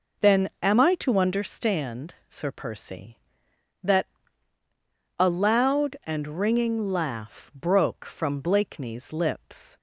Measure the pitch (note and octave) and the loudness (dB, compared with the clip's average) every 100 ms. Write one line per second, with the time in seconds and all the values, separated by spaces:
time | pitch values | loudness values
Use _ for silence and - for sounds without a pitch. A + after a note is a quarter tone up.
0 | _ _ G#3 G3 F#3+ _ F#3+ G#3+ D4+ F4+ | _ _ 4 4 2 _ 2 4 4 2
1 | - G3+ F#3 F#3+ G3+ - A3+ F3+ C3+ A#2 | 2 2 2 0 -6 -4 -2 -2 -4 -6
2 | D#3 - _ - C#3+ - B2+ G#2+ - F#2+ | -10 -14 _ -8 -8 -6 -10 -10 -10 -12
3 | G2+ - _ _ _ _ _ _ F3+ F#3+ | -14 -20 _ _ _ _ _ _ 2 2
4 | - _ _ _ _ _ _ _ _ _ | 0 _ _ _ _ _ _ _ _ _
5 | _ - F#3 F3 G3+ A#3 C4 C#4+ D4 - | _ 0 0 4 2 4 2 2 -2 -4
6 | - D#3 D3 D#3 G#3 A#3 A#3 A3+ G3+ F#3 | -6 -4 -4 -2 0 2 0 -2 -2 0
7 | D3+ A#2 G#2+ - - C3+ E3+ G3 C#3+ - | -2 -4 -8 -16 -20 -6 2 2 2 -2
8 | - - D3+ C#3+ D3+ G3+ G#3 - B2 A2+ | -18 -4 -2 -2 0 0 0 -6 -8 -8
9 | - D#3 E3 - _ - - - | -8 -2 -2 -2 _ -18 -18 -18